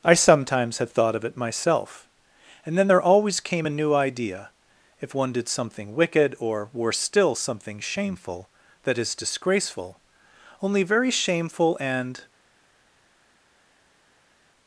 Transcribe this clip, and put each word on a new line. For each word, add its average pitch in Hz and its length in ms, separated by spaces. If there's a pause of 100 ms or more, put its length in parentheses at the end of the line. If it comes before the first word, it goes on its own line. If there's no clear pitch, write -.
"I 170 120
sometimes 131 640
had 120 100
thought 113 260
of 107 80
it 117 140
myself, 120 680 (580)
and 160 120
then 196 120
there 185 140
always 202 400
came 165 260
a 156 60
new 147 240
idea: 120 560 (500)
if 135 140
one 131 180
did 117 160
something 110 460
wicked, 156 440
or, 107 340
worse 113 260
still, 180 360
something 104 460
shameful, 135 720 (320)
that 120 160
is, 113 160
disgraceful, - 840 (600)
only 196 220
very 226 280
shameful 170 720
and... 127 440 (2500)